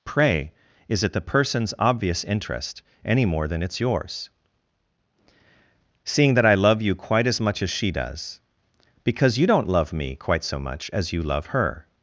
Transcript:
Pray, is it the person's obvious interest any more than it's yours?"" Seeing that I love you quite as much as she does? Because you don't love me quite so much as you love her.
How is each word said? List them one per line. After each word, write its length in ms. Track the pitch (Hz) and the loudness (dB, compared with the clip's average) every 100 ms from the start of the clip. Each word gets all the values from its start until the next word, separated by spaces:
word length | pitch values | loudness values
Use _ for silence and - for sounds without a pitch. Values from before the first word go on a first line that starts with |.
Pray, 460 | - - 147 82 71 _ _ _ - | -2 2 2 2 -4 _ _ _ -4
is 140 | 104 | -2
it 100 | 101 | 0
the 80 | 107 | -2
person's 520 | - 139 135 123 110 - | 0 0 0 -2 -4 0
obvious 460 | 110 120 95 85 | 0 2 -2 -2
interest 580 | - 104 - 62 - - _ _ | -2 -4 -2 -8 -8 -16 _ _
any 200 | - 120 | 0 2
more 220 | 110 80 78 | 2 0 -2
than 140 | 82 | -2
it's 180 | 90 - | -4 -4
yours?"" 500 | 123 98 - - - _ _ _ _ _ _ _ _ _ _ _ _ _ _ _ _ _ | -2 -2 -6 -14 -16 _ _ _ _ _ _ _ _ _ _ _ _ _ _ _ _ _
Seeing 300 | - - 143 | -4 2 4
that 120 | 123 | 6
I 100 | 110 | 6
love 260 | 98 101 110 | 6 6 4
you 140 | 107 | 0
quite 320 | 90 - 110 120 | -2 0 0 2
as 120 | 113 | 0
much 220 | 107 101 | -2 -2
as 80 | 92 | -4
she 220 | - 104 | -2 -4
does? 480 | 76 60 71 - - _ _ _ _ _ _ | -2 -6 -8 -14 -18 _ _ _ _ _ _
Because 340 | - 110 135 113 | -4 2 2 4
you 100 | 185 | 2
don't 220 | 196 87 | 2 2
love 240 | 90 76 | 0 0
me 220 | 80 67 | -2 -4
quite 280 | 67 - 82 | -6 -2 -2
so 160 | - 71 | -2 -6
much 300 | 67 67 - | -6 -8 -6
as 220 | 95 87 | -4 -2
you 80 | 85 | -2
love 260 | 76 71 - | -2 -4 -2
her. 340 | 135 85 62 - _ | -2 -2 -4 -20 _